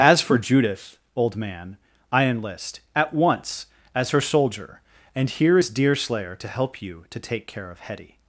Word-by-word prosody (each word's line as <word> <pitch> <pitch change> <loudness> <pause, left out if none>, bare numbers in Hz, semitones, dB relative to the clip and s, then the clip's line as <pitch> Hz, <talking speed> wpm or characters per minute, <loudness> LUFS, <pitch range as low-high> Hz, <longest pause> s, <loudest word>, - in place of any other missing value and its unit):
As 160 +5 +9
for 160 -6 +3
Judith, 115 -3 +1 0.2
old 120 -4 0
man, 95 -3 -9 0.3
I 130 +2 +5
enlist, 110 -8 -4 0.2
at 155 +1 +2
once, 165 +3 0 0.3
as 125 0 -1
her 145 - +3
soldier, 135 -9 -1 0.3
and 130 0 0
here 170 +7 +4
is 175 - +3
Deerslayer 120 -7 0
to - - -12
help 130 -1 -5
you 85 -4 -13
to 115 - -10
take 115 -2 -7
care 100 -4 -12
of 85 - -18
Hetty." - - -13
125 Hz, 175 wpm, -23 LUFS, 100-140 Hz, 0.3 s, As